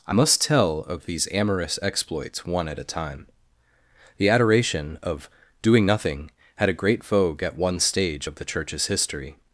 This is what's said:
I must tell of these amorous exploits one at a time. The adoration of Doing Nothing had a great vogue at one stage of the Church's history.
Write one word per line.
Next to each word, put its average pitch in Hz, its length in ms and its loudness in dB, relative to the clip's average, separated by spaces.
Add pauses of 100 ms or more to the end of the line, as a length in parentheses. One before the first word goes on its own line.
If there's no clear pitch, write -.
I - 80 -2
must - 300 4
tell 80 440 2
of 85 180 -6
these 85 260 -4
amorous 95 520 0
exploits - 640 -6
one 85 240 -2
at 76 100 -8
a 67 60 -12
time. 78 420 -8 (880)
The 98 120 2
adoration 110 760 2
of 80 260 -6 (320)
Doing 110 260 6
Nothing 78 460 -2 (260)
had 101 120 2
a 90 60 0
great 104 280 0
vogue 92 400 0
at 87 120 -4
one 90 240 0
stage 82 500 -2
of 76 100 -10
the - 80 -12
Church's - 420 -6
history. 95 500 -4 (160)